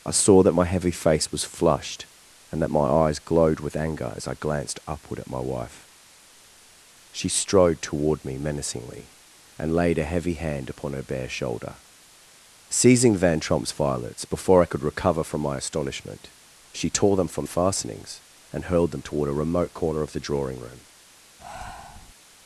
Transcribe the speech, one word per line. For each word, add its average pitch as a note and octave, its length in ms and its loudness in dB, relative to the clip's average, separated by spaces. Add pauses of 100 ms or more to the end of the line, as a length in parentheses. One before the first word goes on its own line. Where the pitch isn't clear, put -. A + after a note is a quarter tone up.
I - 80 -4
saw F#2+ 300 8
that F#2 140 6
my F2+ 100 4
heavy F2 260 0
face D#2 400 0
was - 120 -4
flushed - 640 -2 (440)
and D#2 100 -4
that D#2+ 100 -2
my D2 180 2
eyes D#2 300 2
glowed E2 400 2
with D2 160 -8
anger D2+ 400 -6
as - 120 -10
I C2+ 60 -6
glanced D2 540 -6
upward - 320 -10
at - 100 -14
my C2 100 -6
wife. B1+ 480 -8 (1200)
She - 180 -4
strode F2 520 4
toward D2+ 440 -2
me C2+ 120 -6
menacingly, C#2 760 -8 (440)
and D#2+ 180 -2
laid E2+ 240 2
a D#2+ 40 -2
heavy E2+ 300 -2
hand C#2+ 360 -6
upon C#2 240 -8
her C2+ 100 -8
bare B1+ 260 -6
shoulder. B1 480 -8 (920)
Seizing B2 460 6
Van E2+ 240 4
Tromp's D2+ 320 -2
violets, B1+ 540 -4
before F2+ 360 4
I E2+ 60 2
could C#2+ 160 -4
recover D#2+ 400 0
from D2+ 180 -4
my C#2+ 140 -2
astonishment, C2 760 -8 (400)
she - 160 -4
tore G2+ 260 4
them F#2 120 0
from D2 200 -6
fastenings, - 760 -2 (300)
and D#2+ 140 -8
hurled E2+ 260 2
them C#2 100 -8
toward D2 280 -4
a D2 140 -2
remote E2+ 300 -2
corner D#2 280 -2
of D2 100 -6
the D2+ 80 -8
drawing C2+ 400 -4
room. B1 220 -16 (1600)